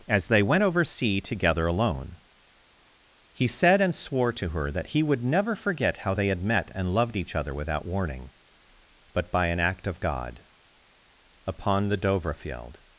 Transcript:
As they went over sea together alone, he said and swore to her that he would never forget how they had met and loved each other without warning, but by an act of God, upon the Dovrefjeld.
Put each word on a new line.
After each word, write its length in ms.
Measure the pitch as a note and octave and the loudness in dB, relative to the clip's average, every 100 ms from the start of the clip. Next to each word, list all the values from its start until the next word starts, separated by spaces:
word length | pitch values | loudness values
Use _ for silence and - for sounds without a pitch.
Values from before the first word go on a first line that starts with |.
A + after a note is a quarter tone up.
| - | 2
As 200 | G#2 - | 0 4
they 160 | A2 | 4
went 200 | G2+ E3+ | 4 4
over 200 | G3+ E3+ | 2 2
sea 380 | E3 - A#2 G2 | 0 0 0 0
together 460 | - G2+ F2 D#2+ E2 | -2 0 2 2 2
alone, 500 | F2 A2+ C#2 - - _ _ _ _ _ _ _ _ _ _ _ | 2 0 -2 -8 -14 _ _ _ _ _ _ _ _ _ _ _
he 140 | - B2+ | -2 0
said 340 | - F3 G3 | 4 4 4
and 140 | F#3+ | 2
swore 380 | - - C3+ A#2+ | 0 -2 2 0
to 160 | A#2 F2+ | 0 -4
her 220 | D#2 C#2+ | -2 -2
that 160 | D#2+ - | -2 -2
he 140 | D3+ | 0
would 220 | D#3 C3+ | 2 2
never 320 | A#2+ E3 G#3 | 2 0 0
forget 420 | G#3 G3+ D#3 G#2+ - | -4 -4 0 0 0
how 160 | G2+ | -2
they 160 | G2 G2+ | 0 0
had 140 | F#2 | 0
met 300 | G2 A2 D#2 | 0 0 0
and 200 | F#2+ F#2 | -4 0
loved 220 | G2 A#2+ G#2+ | 0 0 -2
each 200 | E2+ E2 | -4 -4
other 180 | D2 | -4
without 320 | C#2+ D2+ D2+ F2 | -4 -4 -4 -2
warning, 460 | F#2+ F2+ C2 C2 _ _ _ - - _ - - | -4 -4 -6 -12 _ _ _ -20 -20 _ -20 -4
but 180 | F2+ F2 | -4 0
by 160 | F2+ F2 | 0 2
an 120 | F2 | 2
act 260 | F2 F2+ G2+ | 0 0 -6
of 140 | E2+ | -2
God, 420 | E2+ C2+ B1 A#1+ - - - _ _ _ - _ _ - - | -2 -2 -6 -12 -20 -20 -20 _ _ _ -20 _ _ -10 -8
upon 420 | - G#2 G2 G2+ | -4 0 2 2
the 100 | G2+ | 0
Dovrefjeld. 840 | F#2+ F#2+ D#2 D2+ - B1 A#1 - - | 2 0 -2 -6 -8 -10 -12 -18 -20